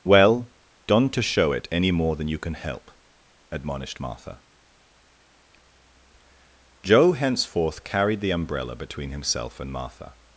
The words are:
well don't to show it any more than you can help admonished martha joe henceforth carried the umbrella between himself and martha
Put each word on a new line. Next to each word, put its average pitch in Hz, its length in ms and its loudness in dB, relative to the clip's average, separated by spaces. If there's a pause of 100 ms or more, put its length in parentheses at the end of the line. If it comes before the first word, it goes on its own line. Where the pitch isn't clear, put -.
well 101 440 6 (380)
don't 127 260 4
to 123 100 -2
show 82 300 2
it 62 180 -6
any 92 220 2
more 80 240 0
than 76 120 -6
you 78 100 -4
can 80 160 -8
help - 360 -10 (600)
admonished 69 480 -8
martha - 400 -10 (2500)
joe 131 300 6
henceforth 127 720 -4
carried 101 360 -2
the 101 100 -2
umbrella 71 460 -4
between 69 340 -10
himself 67 500 -8
and 69 120 -10
martha - 420 -12 (240)